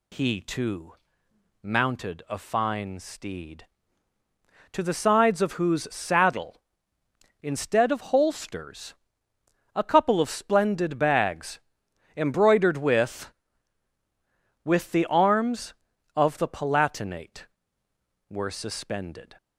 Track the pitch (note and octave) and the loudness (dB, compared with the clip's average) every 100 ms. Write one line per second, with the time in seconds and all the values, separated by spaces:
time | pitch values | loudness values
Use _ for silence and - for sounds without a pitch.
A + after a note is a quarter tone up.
0 | _ - C3 G#2 - - A#2+ F#2+ E2 - | _ -4 -4 -4 -8 -6 -4 -6 -12 -20
1 | _ _ _ _ _ _ G2+ A2+ B2+ A#2+ | _ _ _ _ _ _ -2 2 2 -2
2 | G2+ E2+ - G#2 - A#2 A2 G#2+ G2+ F#2+ | -8 -10 -10 -12 -4 -2 -2 -4 -8 -12
3 | - - G2+ F#2 D#2 D#2+ - _ _ _ | -14 -14 -10 -10 -12 -18 -20 _ _ _
4 | _ _ _ _ _ _ _ - F3 E3+ | _ _ _ _ _ _ _ -6 -4 0
5 | G#3+ G#3+ A3+ F3 F#3+ - F3 D#3+ - - | 4 6 4 2 -2 0 0 0 -4 -14
6 | - F3 F#3 A2+ E2 _ _ _ _ _ | 0 4 4 2 -10 _ _ _ _ _
7 | _ _ _ _ D3 C#3 - G#3+ A#3 C4+ | _ _ _ _ -8 -6 0 2 2 0
8 | - C4 D#4 - - E2+ D2 - - _ | 0 2 2 0 -12 -12 -12 -18 -20 _
9 | _ _ _ _ _ _ _ - - D#4 | _ _ _ _ _ _ _ -6 4 4
10 | D4+ F#3+ D3 - - G3+ G#3 F#3 E3+ C3 | 6 2 0 -4 2 2 2 0 -4 0
11 | D3+ C3+ G2+ E2 - - _ _ _ _ | 2 4 2 -2 -14 -18 _ _ _ _
12 | _ - D3 C#3 G#3+ G#3+ F3+ D3 C#3+ A#2 | _ -4 -2 4 4 6 2 2 2 4
13 | B2 - - _ _ _ _ _ _ _ | 2 -4 -20 _ _ _ _ _ _ _
14 | _ _ _ _ _ _ D3+ F3 - E3+ | _ _ _ _ _ _ -2 -2 0 -2
15 | E3 E3 F#3+ G#3+ A#3 A#3+ - _ _ _ | 0 2 2 2 0 -6 -10 _ _ _
16 | _ - D3+ - E3 - C#3+ C#3+ D3+ - | _ 0 0 0 -6 -4 -2 2 0 -2
17 | G2 E2+ D#2+ - - _ _ _ _ _ | -10 -10 -14 -20 -20 _ _ _ _ _
18 | _ _ _ G2+ G2 - A2 - - G2+ | _ _ _ -6 -6 -6 -10 -10 -8 -8
19 | F2+ D#2+ - - _ | -8 -14 -20 -20 _